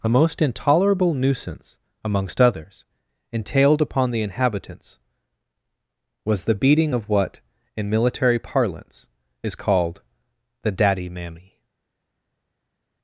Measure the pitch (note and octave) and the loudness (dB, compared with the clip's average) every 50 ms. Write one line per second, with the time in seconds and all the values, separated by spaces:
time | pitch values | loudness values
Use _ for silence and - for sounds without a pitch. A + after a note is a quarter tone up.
0 | - A2+ A#2 C3 D#3 D#3+ - - D#3+ C3+ - - - D3 D3 E3+ G3 G3+ G3+ F3+ | 0 2 4 4 2 2 2 0 -2 -2 -2 -2 0 2 2 4 4 2 2 2
1 | F#3 F3 D#3 C3 B2+ C3+ C3+ - - F2+ D2 C2+ _ - - _ _ _ _ _ | 2 0 0 0 0 0 0 -2 -6 -10 -10 -10 _ -20 -20 _ _ _ _ _
2 | - A2 G2+ G2 F#2+ F2+ - - B2+ B2 F#2+ E2 D#2 - - - _ _ _ _ | -4 -2 0 0 -2 -2 2 4 4 4 4 0 -12 -14 -20 -20 _ _ _ _
3 | _ _ _ _ _ _ - A2+ G#2+ - - C3+ C3+ C#3+ D#3 D3 D3+ - - C3+ | _ _ _ _ _ _ -6 -6 -6 -2 0 4 4 4 4 4 2 -2 0 0
4 | B2+ B2 A#2+ A2+ G#2+ G2+ G2 A#2 B2+ B2 G#2 G2 - - - - - - - _ | 0 0 0 -2 -4 -4 -2 -2 -2 0 0 -2 -8 -10 -16 -16 -18 -20 -20 _
5 | _ _ _ _ _ _ _ _ _ _ _ _ _ _ _ _ _ _ _ _ | _ _ _ _ _ _ _ _ _ _ _ _ _ _ _ _ _ _ _ _
6 | _ _ _ _ _ G#2+ G#2+ G2 - - A2 G2 C3 C3+ D3 D#3 D#3+ D3+ C3 A#2+ | _ _ _ _ _ -2 -2 -2 0 -2 -2 2 2 2 4 4 2 0 -2 -4
7 | G#2 G2+ G#2+ G2+ F#2+ F#2 - - _ _ _ _ _ _ _ G#2+ G#2 G2+ G#2+ A2 | -2 0 0 0 0 0 -6 -16 _ _ _ _ _ _ _ -6 -4 -2 0 0
8 | A#2 B2 - - C3+ B2 A#2+ A#2 - - - C#3 B2 G2 E2 D#2+ - _ - - | 0 0 0 0 0 0 0 0 -4 -2 -2 0 0 0 -4 -8 -14 _ -20 -20
9 | - _ _ _ _ _ _ _ - G2+ - - - A2+ G2 F#2 F2 E2+ E2+ - | -20 _ _ _ _ _ _ _ -8 -8 -8 -4 0 0 2 2 2 -2 -4 -10
10 | _ _ _ _ _ _ _ _ _ _ _ _ _ A2 F#2+ - G#2 G2+ G2 F#2 | _ _ _ _ _ _ _ _ _ _ _ _ _ -6 0 2 2 2 2 0
11 | F2+ F2+ F2+ F2+ F2 E2+ E2 E2+ F#2 F#2+ _ _ _ _ _ _ _ _ _ _ | -6 -8 -8 -10 -10 -10 -12 -16 -20 _ _ _ _ _ _ _ _ _ _ _
12 | _ _ _ _ _ _ _ _ _ _ _ _ _ _ _ _ _ _ _ _ | _ _ _ _ _ _ _ _ _ _ _ _ _ _ _ _ _ _ _ _